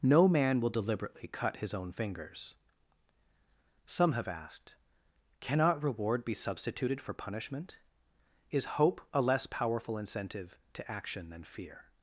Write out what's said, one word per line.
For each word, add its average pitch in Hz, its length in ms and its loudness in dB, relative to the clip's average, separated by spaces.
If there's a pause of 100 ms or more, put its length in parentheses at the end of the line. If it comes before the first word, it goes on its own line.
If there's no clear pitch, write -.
No 147 240 8
man 135 340 4
will 117 100 2
deliberately 104 560 -2
cut - 300 -4
his 107 180 -4
own 92 160 -4
fingers. - 680 -8 (1300)
Some 175 280 4
have 113 160 -2
asked, - 480 -12 (640)
'Cannot 151 420 2
reward 117 400 0
be 113 120 -2
substituted 120 640 -2
for 101 120 -8
punishment? 131 680 -8 (720)
Is - 280 -2
hope 180 200 6 (120)
a 143 80 2
less 127 260 2
powerful 117 500 -2
incentive 101 600 -6 (180)
to - 140 -8
action 101 420 -8
than 82 120 -12
fear? - 480 -14 (120)